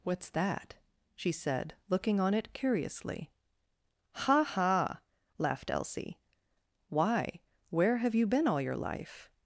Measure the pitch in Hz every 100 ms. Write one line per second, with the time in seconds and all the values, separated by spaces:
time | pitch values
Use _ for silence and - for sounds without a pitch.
0 | - 180 - 160 196 - - - _ _
1 | _ - 180 160 151 131 156 - - 185
2 | - 202 190 214 - - 262 214 - -
3 | - - - _ _ _ _ _ _ _
4 | _ - - 294 302 - 185 185 147 -
5 | _ _ _ - 151 131 - 71 - -
6 | - - _ _ _ _ _ _ _ 151
7 | 185 226 - - _ _ _ 165 196 240
8 | 240 220 220 262 311 147 131 123 - -
9 | - - - _